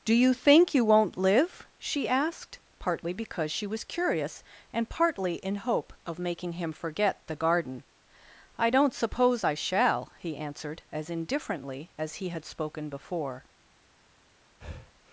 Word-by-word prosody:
"Do 225 Hz, -, +4 dB
you 255 Hz, +2 st, +6 dB
think 295 Hz, +8 st, +7 dB
you 265 Hz, -4 st, +5 dB
won't 215 Hz, -3 st, +5 dB
live?" 205 Hz, -, +2 dB
she 285 Hz, -, -2 dB
asked, 290 Hz, +6 st, -1 dB, 0.2 s
partly 170 Hz, +1 st, -2 dB
because 180 Hz, -7 st, -4 dB
she 205 Hz, +6 st, -2 dB
was 220 Hz, +2 st, -5 dB
curious 355 Hz, +1 st, -2 dB, 0.3 s
and 230 Hz, 0 st, -1 dB
partly 195 Hz, -, +1 dB
in 195 Hz, +1 st, -4 dB
hope 230 Hz, +3 st, -2 dB
of 165 Hz, -1 st, -6 dB
making 175 Hz, 0 st, -4 dB
him 170 Hz, -2 st, -4 dB
forget 165 Hz, +6 st, -1 dB
the 160 Hz, -, -5 dB
garden. 160 Hz, -5 st, 0 dB, 0.7 s
"I 230 Hz, 0 st, +3 dB
don't 270 Hz, 0 st, +4 dB
suppose 245 Hz, +1 st, +2 dB
I -, -, +3 dB
shall," 190 Hz, +10 st, +1 dB
he 165 Hz, -3 st, -6 dB
answered 150 Hz, +1 st, -8 dB
as 155 Hz, +2 st, -6 dB
indifferently 165 Hz, -, -5 dB
as 155 Hz, 0 st, -5 dB
he 185 Hz, -, -5 dB
had 165 Hz, -3 st, -8 dB
spoken 155 Hz, -1 st, -7 dB
before. 140 Hz, -2 st, -6 dB
185 Hz, 145 wpm, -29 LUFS, 160-240 Hz, 0.7 s, think